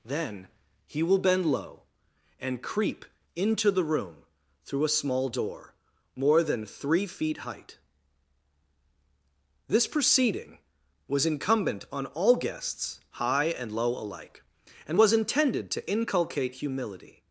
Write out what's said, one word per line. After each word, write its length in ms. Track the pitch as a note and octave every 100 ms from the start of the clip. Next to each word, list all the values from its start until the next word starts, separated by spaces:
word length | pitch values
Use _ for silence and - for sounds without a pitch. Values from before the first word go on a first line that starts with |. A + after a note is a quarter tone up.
Then 440 | A2+ D3 C#3+ G2+ F#2+ _ _ _ _
he 160 | D3
will 140 | E3 F#3+
bend 280 | F#3 F#3
low 380 | E3+ A#2 E2+ - _ _ _ _ _ _
and 220 | C3 B2
creep 440 | - G3+ G3+ - - _ _
into 360 | - G#3 A3 G#3+
the 120 | F#3
room 340 | D#3 D3+ F#2 D#2+ _ _ _ _
through 180 | - C#3
a 60 | D3
small 400 | - C#3+ B2+ C3
door 460 | B2 G#2 E2 - _ _ _ _ B2+
more 280 | C#3 D#3
than 220 | D3 A#2+ G#2+
three 400 | - C#3 E3+ G3
feet 320 | - D#3 D3+
height. 400 | A#2+ F2+ - - _ _ _ _ _ _ _ _ _ _ _ _ _ _ _ _ _ _ -
This 200 | A3 -
proceeding 720 | D4+ - - B3 A#2 D#2+ - _ _ _ _ -
was 180 | C#3 D#3
incumbent 600 | D3+ - A3 D3+ G2+ -
on 140 | C#3 C3+
all 280 | D#3+ G3+ A3+
guests, 640 | B2+ E2+ - - - - _
high 340 | - B2 C#3 D#3
and 260 | E3 A#2
low 260 | G#2+ A#2+ B2
alike, 440 | G#2+ E2+ D#2 - _ _ - - -
and 100 | F3
was 160 | G#3+
intended 580 | A3 A3 C4+ D4+ C#3+ F#2+
to 200 | - -
inculcate 640 | G#3+ A3+ F#3+ D#3+ D3 B2+
humility. 680 | - C#3+ C3 A#2 F#2 E2 - _